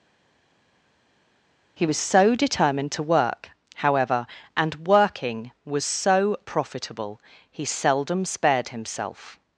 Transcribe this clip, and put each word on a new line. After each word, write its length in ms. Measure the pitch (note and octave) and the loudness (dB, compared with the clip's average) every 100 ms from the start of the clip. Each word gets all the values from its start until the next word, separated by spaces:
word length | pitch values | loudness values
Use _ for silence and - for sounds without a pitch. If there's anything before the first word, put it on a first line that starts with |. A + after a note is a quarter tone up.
| _ _ _ _ _ _ _ _ _ _ _ _ _ _ _ _ _ - | _ _ _ _ _ _ _ _ _ _ _ _ _ _ _ _ _ -2
He 80 | |
was 140 | D#3+ D3+ | -2 0
so 380 | - G3 G3+ A#3+ | 4 6 6 4
determined 580 | C#4 - D3+ C#3 C#3+ | 0 2 2 2 -4
to 100 | - | -6
work, 460 | D3+ E3 A#2 - - _ _ - | 2 2 2 -4 -16 _ _ -2
however, 520 | D3 C#3 B2+ B2 A#2+ - - - | 0 2 2 -2 -2 -16 -6 -2
and 320 | D#3+ D3+ E3 | -2 -4 2
working 640 | G3+ G3+ - B2 A2+ A#2+ _ - | 4 4 -2 -6 -6 -10 _ -6
was 180 | C#3+ | -4
so 540 | - - G3 F#3+ G3+ G3+ - | -4 -2 2 2 2 -4 -4
profitable, 760 | E3 C3+ C3 - A2 G#2 G#2+ _ - _ | -4 -4 -8 -10 -8 -10 -10 _ -20 _
he 160 | - C#3+ | -10 -8
seldom 600 | - D3+ C3+ C#3+ F3+ F#3 | 0 2 2 0 -2 -4
spared 420 | - D3+ C3 A#2+ | 0 2 2 -2
himself. 720 | A#2 A2 - G2+ F2+ - - _ | -10 -10 -8 -8 -8 -20 -20 _